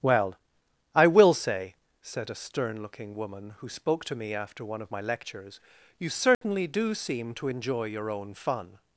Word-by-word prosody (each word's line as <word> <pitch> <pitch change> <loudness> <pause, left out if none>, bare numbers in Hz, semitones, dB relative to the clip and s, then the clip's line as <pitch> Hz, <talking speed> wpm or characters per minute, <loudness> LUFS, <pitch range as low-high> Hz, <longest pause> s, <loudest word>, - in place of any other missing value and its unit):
"Well, 105 -8 +4 0.6
I 155 0 +10
will 175 0 +10
say," 95 -6 -4 0.3
said - - -8
a - - -10
stern 110 -1 -5
looking 105 0 -12
woman 105 -1 -10
who 125 - -12
spoke 160 +6 -2
to 145 - -5
me 110 -3 -7
after 105 +3 -7
one 110 0 -7
of 105 - -13
my 100 - -7
lectures, 100 -2 -7 0.4
"you 165 - -4
certainly 220 - +3
do 215 +4 -1
seem 120 - -5
to 135 +4 -4
enjoy 125 -2 -3
your 105 0 -6
own 100 -1 -7
fun." 100 -6 -5
115 Hz, 180 wpm, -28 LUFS, 105-155 Hz, 0.6 s, I